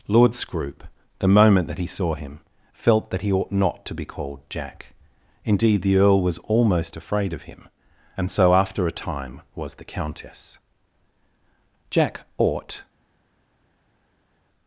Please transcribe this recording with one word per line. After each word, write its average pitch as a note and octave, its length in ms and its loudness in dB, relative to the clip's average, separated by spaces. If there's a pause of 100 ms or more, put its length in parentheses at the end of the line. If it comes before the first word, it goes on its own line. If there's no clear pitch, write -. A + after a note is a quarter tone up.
Lord A#2 260 6
Scroope, - 500 -8 (360)
the F#2+ 80 2
moment G2+ 400 6
that D#2 100 -6
he F2 100 -6
saw E2+ 280 -4
him, C#2+ 260 -14 (320)
felt A2 380 0
that F#2 120 -4
he G2+ 100 -2
ought F#2+ 180 -2
not G2 360 -2
to E2+ 80 -8
be D#2 100 -6
called C#2+ 460 -10
Jack. - 440 -12 (500)
Indeed G#2 380 2
the F#2+ 140 2
Earl G2 240 4
was F2+ 180 -2
almost G#2+ 580 0
afraid G2 360 -4
of D#2 120 -10
him, - 240 -18 (500)
and F2+ 140 -2
so F2+ 220 4
after F#2 340 2
a E2 40 -2
time C#2+ 500 -10 (120)
was D2+ 220 -10
the D#2 80 -20
Countess. - 720 -10 (1300)
"Jack - 360 -2 (120)
ought - 460 -2 (1800)